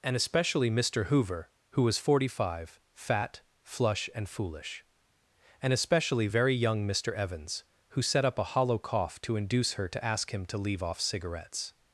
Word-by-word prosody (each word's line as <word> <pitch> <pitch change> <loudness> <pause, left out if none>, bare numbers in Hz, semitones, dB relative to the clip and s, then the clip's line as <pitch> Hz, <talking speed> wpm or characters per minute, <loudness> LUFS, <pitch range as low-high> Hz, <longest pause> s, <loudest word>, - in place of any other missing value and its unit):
And 130 -2 0
especially 145 -1 +3
Mister 115 -1 +2
Hoover, 100 - +1 0.2
who 135 - +3
was 115 -3 +4
forty 140 -3 +4
five, 85 -8 -5
fat, - - -2 0.2
flush 110 -5 0
and 105 -4 -6
foolish. 90 -6 -7 0.8
And 130 -1 +2
especially 125 - +3
very 120 +5 +4
young 110 -4 +1
Mister 100 -1 0
Evans, 90 -7 -5 0.3
who 130 - -1
set 135 +3 +3
up 130 - +2
a - - -2
hollow 125 -3 +3
cough - - -3
to 115 -2 -2
induce 115 +4 +1
her 100 -3 -4
to 115 - -6
ask 110 -3 -1
him 95 -3 -5
to 105 - -5
leave 100 -1 -3
off 85 -1 -4
cigarettes. 85 -5 -3
110 Hz, 170 wpm, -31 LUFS, 100-125 Hz, 0.8 s, was